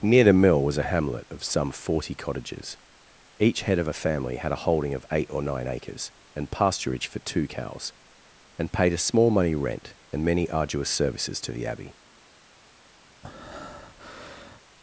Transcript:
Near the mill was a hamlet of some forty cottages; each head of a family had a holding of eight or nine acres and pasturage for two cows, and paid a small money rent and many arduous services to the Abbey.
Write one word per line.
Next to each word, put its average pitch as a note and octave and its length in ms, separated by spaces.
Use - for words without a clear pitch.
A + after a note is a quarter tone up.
Near A#2 200
the G#2 100
mill F#2 300
was C#2+ 160
a C#2+ 100
hamlet C#2+ 400
of - 140
some C#2+ 260
forty D#2+ 460
cottages; - 600
each G#2+ 240
head G2 160
of E2+ 100
a D2+ 60
family C2+ 440
had C#2+ 140
a C#2+ 120
holding D2 320
of C2 160
eight D#2 180
or C#2+ 140
nine C2+ 240
acres - 440
and D2 140
pasturage D#2 560
for - 140
two - 260
cows, - 480
and E2 160
paid F2+ 200
a E2+ 140
small A#2 220
money F2+ 240
rent C2 400
and D#2 140
many E2+ 240
arduous D2 400
services B1+ 520
to - 100
the A#1 160
Abbey. - 260